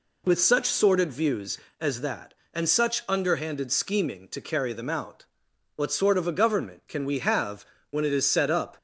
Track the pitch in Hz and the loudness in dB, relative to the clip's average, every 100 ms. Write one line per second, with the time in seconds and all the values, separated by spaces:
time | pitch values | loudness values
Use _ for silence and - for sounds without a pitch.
0 | _ _ - 180 - 247 240 - 208 185 | _ _ 0 2 4 4 2 4 4 4
1 | 170 123 156 113 101 - - _ 160 120 | 0 0 -2 -2 -6 -10 -14 _ -4 -2
2 | 139 101 - _ _ 165 165 - 233 - | -6 -8 -14 _ _ -4 0 2 2 -2
3 | - 190 180 151 156 143 127 - - 208 | -2 -2 0 0 -2 -4 -2 -4 0 0
4 | 156 92 95 135 - 151 127 110 123 156 | 0 -4 -10 -12 -4 -2 -2 -4 -4 -4
5 | 107 - - _ _ _ _ - 143 - | -6 -14 -20 _ _ _ _ -6 -4 2
6 | 196 190 170 165 220 208 104 90 _ 147 | 2 2 0 2 2 2 -4 -12 _ -6
7 | 139 139 151 208 110 101 - _ _ 147 | -2 -2 0 0 -2 -6 -16 _ _ -2
8 | 151 139 - 170 143 160 104 - | 0 0 2 2 2 0 -2 -8